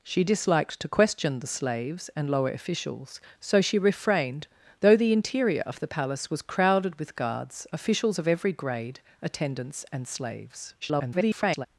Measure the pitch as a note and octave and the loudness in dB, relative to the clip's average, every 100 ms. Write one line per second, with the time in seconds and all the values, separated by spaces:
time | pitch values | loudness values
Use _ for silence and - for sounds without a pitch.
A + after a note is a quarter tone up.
0 | - - F3+ G#3+ - D#3+ - - - - | -2 0 2 2 4 2 0 -8 -2 4
1 | G#3+ - D#3 C3 - - C3+ A#2 B2 F3 | 4 4 -2 -2 -6 -4 -2 -2 -6 -8
2 | - - C#3+ C#3 C3 - - E3+ - A#2 | -10 -6 0 0 0 -2 -6 -6 -6 -8
3 | C3 - - - - G3+ F#3 G#3 G3 - | -12 -18 -20 -16 2 4 4 4 2 2
4 | - F#3+ B2+ C#3+ - _ - _ G3+ A3 | 0 2 0 -6 -12 _ -20 _ 6 8
5 | A3+ A3 - C4 A#3+ C#3 - - D#3 - | 6 2 2 0 2 0 -2 -6 -6 -4
6 | C3+ C3+ - D3+ - - F#3+ F#3+ F#3+ D#3+ | -4 -4 -4 -6 -4 2 4 4 0 -6
7 | D3+ - A#2+ A#2 B2+ - - E3 - G#3+ | -12 -4 -4 -2 -8 -12 -10 -4 0 2
8 | A3+ F#3 D#3+ E3+ G3+ E3+ C#3 A#2+ A#2 C3 | 2 0 0 2 0 -2 -4 -4 -6 -12
9 | _ _ - - D3 C3 B2+ - - C3+ | _ _ -8 -4 -4 -4 -8 -10 -10 -10
10 | B2 - B2 G#2+ A2 - - _ - D3 | -8 -8 -8 -8 -14 -16 -18 _ 0 0
11 | C3 F3+ A3 - G3+ D3 B2+ | 2 2 2 2 0 0 -4